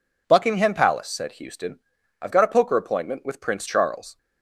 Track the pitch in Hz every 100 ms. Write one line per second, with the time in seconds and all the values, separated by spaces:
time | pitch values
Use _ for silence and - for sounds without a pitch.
0 | _ _ _ 175 226 208 208 190 110 69
1 | - - 73 - 65 - 90 - _ _
2 | _ _ 98 180 214 233 202 117 - 98
3 | 82 131 139 - - 98 - 107 87 58
4 | - - _ _